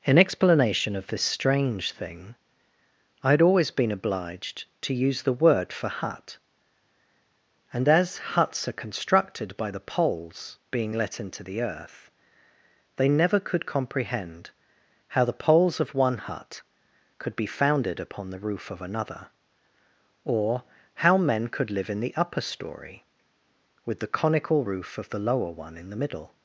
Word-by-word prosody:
In 135 +2 +6
explanation 165 - +5
of 95 0 -7
this - - -4
strange 135 -8 +1
thing, 90 +6 -11 0.9
I 135 - +3
had 150 +3 +6
always 175 -2 +6
been 120 -5 0
obliged 95 -3 -5 0.2
to 135 - -2
use 130 +1 +1
the 130 - +1
word 125 - +4
for - - -5
hut; - - -7 1.3
and 125 +3 -2
as 175 +4 +3
huts - - +1
are - - -6
constructed 190 - 0
by 110 -2 -3
the 100 -1 -8
poles 85 -3 -3
being 110 -3 -2
let 115 -1 -3
into 100 +1 -9
the 95 +5 -6
earth, 120 -4 -7 0.9
they 135 +1 +3
never 170 +8 +4
could 175 -3 -3
comprehend 120 - -4 0.6
how 125 -1 +3
the 120 - -4
poles 165 +2 +5
of - - -2
one 130 -2 +3
hut - - -11 0.6
could - - -7
be 110 - -1
founded 140 +4 +1
upon 100 -2 -9
the 95 0 -10
roof 105 -1 -6
of 90 - -9
another, 105 +4 -7 1.0
or 115 +3 0 0.4
how 180 +3 +8
men 120 -11 +1
could 115 - -3
live 100 +1 -3
in 105 0 -3
the 125 - -4
upper 175 +1 0
story, - - -9 0.8
with - - -5
the - - -6
conical 155 -2 +2
roof 95 -6 -6
of - - -9
the - - -5
lower 120 -2 0
one 80 -1 -13
in 85 +3 -14
the 105 +6 -6
middle. 145 - -6
120 Hz, 155 wpm, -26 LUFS, 100-145 Hz, 1.3 s, how